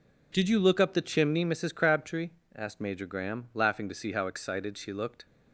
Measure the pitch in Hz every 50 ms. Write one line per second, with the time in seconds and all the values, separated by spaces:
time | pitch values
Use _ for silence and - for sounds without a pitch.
0 | _ _ _ _ _ _ - 185 190 185 226 214 185 185 180 - 196 180 - 175
1 | - - - 165 156 147 156 165 175 170 165 - - 160 - - 175 160 156 151
2 | 151 - - 165 165 170 - _ _ _ - - 107 104 - _ 107 101 98 90
3 | 98 87 98 95 92 98 110 123 120 120 _ 110 113 107 104 - 107 95 92 -
4 | - 107 95 107 95 95 - - - - 92 98 95 104 101 - - - 98 98
5 | 110 117 - - - _ _ _ _ _